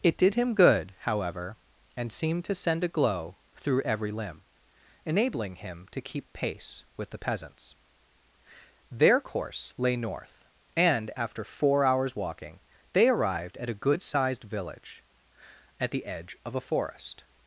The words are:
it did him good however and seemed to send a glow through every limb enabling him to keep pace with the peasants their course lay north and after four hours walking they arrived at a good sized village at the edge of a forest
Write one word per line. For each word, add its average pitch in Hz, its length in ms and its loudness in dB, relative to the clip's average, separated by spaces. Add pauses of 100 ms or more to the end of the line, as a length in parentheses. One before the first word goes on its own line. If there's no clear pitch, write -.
it 170 140 4
did 196 160 6
him 240 220 0
good 113 460 6
however 92 580 -2 (380)
and 120 160 -4
seemed 165 340 -2
to 202 80 -2
send 165 300 0
a 175 40 -2
glow 101 480 0 (200)
through 135 260 0
every 107 300 -2
limb 104 300 -6 (640)
enabling 156 520 0
him 90 360 -12
to - 80 -6
keep - 320 -8
pace - 540 -8 (100)
with 107 140 -8
the - 80 -12
peasants - 580 -6 (1120)
their 165 300 6
course - 560 -6
lay 123 220 2
north - 500 -6 (260)
and 131 440 2
after 117 260 -6
four 139 400 2
hours 131 320 2
walking 85 440 -6 (340)
they 233 160 6
arrived 95 480 0
at 120 120 -4
a 113 40 -2
good 139 280 2
sized 131 440 -2
village 101 600 -8 (760)
at 123 120 0
the 135 140 -2
edge 87 400 -8
of 123 80 -8
a 127 80 -2
forest - 640 -4 (240)